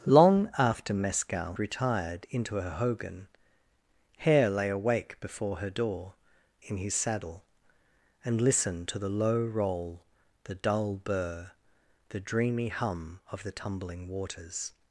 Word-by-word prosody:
Long 190 +9 +10
after 115 -4 +2
Mescal 95 -2 -1
retired 105 -5 -2
into 115 -4 -3
her 90 -2 -3
hogan 105 -5 -3 0.9
Hare 145 -8 +6
lay 100 0 0
awake 110 +4 0
before 100 -3 -5
her 100 -1 -4
door 95 -3 -4 0.5
in 105 - -5
his 95 +1 -2
saddle 95 -8 -1 0.8
and 115 -2 0
listened 100 -9 +3
to - - -3
the 100 -1 -3
low 110 +3 +2
roll, 90 -7 -3 0.4
the - - -8
dull 105 +1 0
burr, 90 -3 -3 0.6
the - - -6
dreamy 120 +4 0
hum 90 -3 -5
of 100 - -8
the 100 -2 -8
tumbling 90 -3 -8
waters. 95 -2 -6
100 Hz, 130 wpm, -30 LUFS, 90-115 Hz, 0.9 s, Long